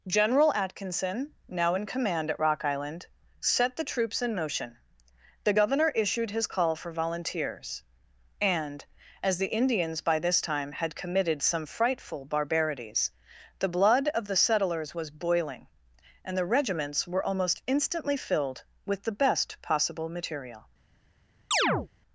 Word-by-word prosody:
General 230 Hz, +11 st, +5 dB
Atkinson, 195 Hz, -, -3 dB, 0.2 s
now 170 Hz, -1 st, +1 dB
in 195 Hz, +3 st, -2 dB
command 185 Hz, -11 st, -1 dB
at -, -, -5 dB
Rock 155 Hz, -1 st, +2 dB
Island, 145 Hz, +4 st, -3 dB, 0.3 s
set 250 Hz, +1 st, +3 dB
the 320 Hz, -, -2 dB
troops 230 Hz, -4 st, -1 dB
in 240 Hz, -2 st, 0 dB
motion: 145 Hz, -, -3 dB, 0.6 s
the 210 Hz, -, +4 dB
governor 270 Hz, +10 st, +4 dB
issued 225 Hz, -3 st, 0 dB
his 225 Hz, +1 st, 0 dB
call 165 Hz, -4 st, +1 dB
for 170 Hz, +1 st, -9 dB
volunteers; 165 Hz, -, -4 dB, 0.6 s
and, 155 Hz, -8 st, 0 dB, 0.4 s
as 190 Hz, -2 st, +1 dB
the 195 Hz, -, -1 dB
Indians 215 Hz, -10 st, +1 dB
by 160 Hz, -1 st, +2 dB
this 175 Hz, 0 st, +4 dB
time 145 Hz, -3 st, -2 dB
had 165 Hz, +1 st, -4 dB
committed 175 Hz, -5 st, 0 dB
some 165 Hz, -2 st, +2 dB
frightful 230 Hz, -, -2 dB
barbarities, 150 Hz, -5 st, 0 dB, 0.5 s
the 195 Hz, -, +1 dB
blood 210 Hz, +10 st, +4 dB
of 230 Hz, -3 st, -2 dB
the 195 Hz, -, 0 dB
settlers 175 Hz, -8 st, +3 dB
was 160 Hz, -3 st, -5 dB
boiling, 165 Hz, -3 st, -2 dB, 0.6 s
and 185 Hz, 0 st, -5 dB
the 180 Hz, -, +1 dB
regiments 175 Hz, -, +1 dB
were 185 Hz, +2 st, -2 dB
almost 185 Hz, -2 st, +1 dB
instantly 285 Hz, +2 st, +1 dB
filled 140 Hz, -, -2 dB, 0.2 s
with 200 Hz, -1 st, -2 dB
the 225 Hz, -2 st, -4 dB
best 275 Hz, -, +2 dB
possible 160 Hz, +1 st, 0 dB
material. 145 Hz, -, -7 dB
180 Hz, 140 wpm, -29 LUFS, 155-215 Hz, 0.6 s, General